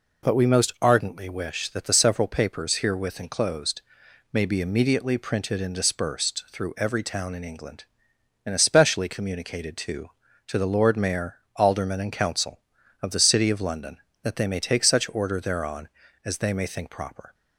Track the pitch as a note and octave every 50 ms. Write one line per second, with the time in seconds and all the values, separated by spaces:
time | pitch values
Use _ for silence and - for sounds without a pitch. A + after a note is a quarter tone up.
0 | _ _ _ _ - B2 A2 C3 B2 B2 B2+ B2 A#2 - - _ - A#2+ A#2+ A2+
1 | G#2+ F#2+ F2 - F#2+ F#2 F#2 F#2 F2 E2 - - - - _ G2 - - - -
2 | - A#2 G#2+ - G#2+ - - - A2+ F#2+ - - D#2+ E2+ - - - G#2+ F#2+ F#2
3 | F#2+ F2+ - - F2+ E2 - - G2 F#2+ E2 D#2 D2 - - - _ _ _ _
4 | - - - _ _ _ - A2+ G2+ F#2 G2+ F#2+ F2+ F2+ G2 A2+ B2 C3+ C3 -
5 | B2 C3 B2+ A#2+ - - A#2+ G#2 G2 - G#2+ F#2+ F#2+ F#2 F2+ F2+ E2 - - -
6 | F#2+ D#2+ C2+ - - - - - - _ - - G2 F2 - - G#2+ G#2+ A#2+ A2+
7 | G#2+ - - G2 F#2 F#2 F#2 F2+ F2 E2+ D#2+ D#2 D2+ C#2+ D2 - - _ _ _
8 | _ _ _ _ _ _ _ _ _ G#2+ G2 - - - - D#3 D#3 - - -
9 | F#2 F2+ - - G2+ G2 F#2 F2 F2+ - - F2 D#2+ D#2 D#2 - - - D#2+ C#2+
10 | C#2+ - _ _ _ _ _ _ _ - - G2+ G2 F#2+ G2+ G#2 G#2+ A2+ A2 G#2+
11 | G2+ F#2+ F2+ F2+ F2 F2 - _ _ _ _ - G#2+ G2 G2 G2+ G2 F#2+ F#2+ F#2+
12 | G2 G#2 - - G#2 F2 D#2+ - - - - _ _ _ _ _ _ _ _ _
13 | - F#2+ - F#2+ - - - A2 A2 G#2+ G#2+ G2+ G2 F2 D#2+ D#2+ D2 C#2 C#2+ _
14 | _ _ _ _ _ A2+ - - A2 G2 F#2+ F2 - - B2+ A#2+ - - - B2+
15 | - - - A2+ G2+ F#2+ G2 F#2 - G2 F2+ E2+ D#2 D2+ D2+ D2 D2+ - _ _
16 | - _ _ _ _ G#2+ F#2 - G2+ G#2 G2+ F#2+ F#2+ F2 - F#2 E2+ - - -
17 | - - - - - - _ _ _ _ _